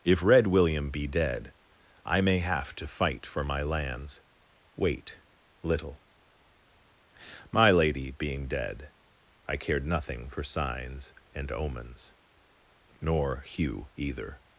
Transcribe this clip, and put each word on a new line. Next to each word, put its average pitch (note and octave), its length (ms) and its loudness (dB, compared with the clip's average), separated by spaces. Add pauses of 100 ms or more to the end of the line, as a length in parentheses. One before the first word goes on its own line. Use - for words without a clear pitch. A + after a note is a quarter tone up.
If F2 200 4
Red A2+ 240 8
William D#2+ 420 4
be D2 160 -4
dead C#2 480 -2 (520)
I F#2 160 2
may F#2+ 180 4
have E2+ 380 -2
to C#2+ 100 -8
fight D2+ 400 -2
for D2+ 180 -4
my C#2+ 180 -2
lands. C#2+ 600 -4 (520)
Wait - 460 -2 (420)
little." D#2 380 -2 (1500)
'My A2 180 8
Lady D2+ 400 4
being C#2 380 -6
dead, A#1+ 440 -6 (540)
I D2+ 120 -4
cared C#2+ 280 -2
nothing C#2 440 -4
for - 120 -8
signs C2 720 -6 (200)
and C2+ 180 -6
omens, A#1+ 600 -6 (880)
nor C#2+ 400 0
Hugh A1+ 560 -4
either. C2+ 420 -6 (200)